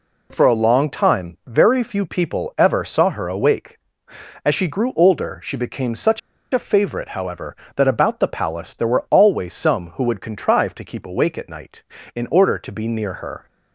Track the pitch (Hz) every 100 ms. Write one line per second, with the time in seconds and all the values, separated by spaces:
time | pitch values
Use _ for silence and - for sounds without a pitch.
0 | _ _ _ - 139 113 110 123 147 -
1 | 190 110 87 87 - 117 196 262 233 196
2 | 190 - 170 95 82 - 180 107 - -
3 | 185 107 90 98 135 131 - _ _ _
4 | _ - - - - 151 170 185 247 -
5 | 180 147 85 82 - 127 120 - 127 113
6 | 214 220 _ _ _ 254 - 202 196 92
7 | - 98 92 87 76 - - - 135 120
8 | 175 - 180 - 82 82 - - 117 123
9 | - 160 208 120 90 - 160 113 85 -
10 | 120 107 - 104 - 240 104 - 95 110
11 | - 92 170 - - 78 69 - _ -
12 | - - 120 170 180 98 - 110 113 113
13 | 101 87 73 67 _ _ _